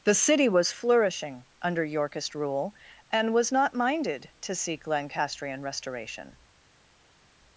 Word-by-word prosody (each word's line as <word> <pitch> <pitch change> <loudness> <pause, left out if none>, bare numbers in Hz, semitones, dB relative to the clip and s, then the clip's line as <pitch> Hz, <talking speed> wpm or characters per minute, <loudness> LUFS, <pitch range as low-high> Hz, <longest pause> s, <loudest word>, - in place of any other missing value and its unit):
The 210 0 +5
city 290 +4 +6
was 175 -4 +4
flourishing 185 - +1 0.2
under 175 -2 0
Yorkist 150 0 -3
rule 145 +4 -3 0.4
and 220 0 +2
was 235 +1 +3
not 270 0 +3
minded 260 +6 -1
to 195 - -5
seek 165 -3 -4
Lancastrian 145 -2 -3
restoration. 130 -4 -8
170 Hz, 120 wpm, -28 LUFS, 145-230 Hz, 0.4 s, city